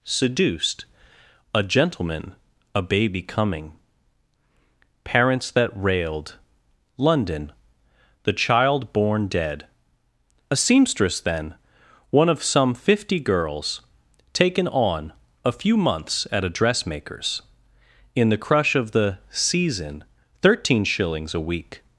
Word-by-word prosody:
Seduced; 125 - 0 0.7
a 110 - +3
gentleman; 95 - -1 0.4
a 100 - +1
baby 100 +1 0
coming; 90 -6 -4 1.3
Parents 130 +1 +2
that 120 -1 +3
railed; 85 -6 -2 0.6
London; 105 - 0 0.7
the - - +1
child 135 -4 +2
born 105 0 +1
dead; 80 -5 -4 0.8
A 145 - +1
seamstress 260 - +4
then, 80 -1 -4 0.6
one 155 +5 +6
of 160 - 0
some 130 -4 +3
fifty 200 - +1
girls 75 - -2 0.5
"Taken 180 0 +2
on" 80 - -1 0.3
a 125 - +2
few 200 - +1
months 100 - 0
at 100 -2 0
a - - -2
dressmaker's 90 -7 -2 0.7
In 115 -3 +4
the 105 - +2
crush 150 +3 +2
of 115 -5 0
the 100 -4 +1
"season;" 135 - -1 0.4
thirteen 100 -3 +4
shillings 80 -6 -2
a 85 - -3
week! 85 0 -8
105 Hz, 110 wpm, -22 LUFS, 85-135 Hz, 1.3 s, one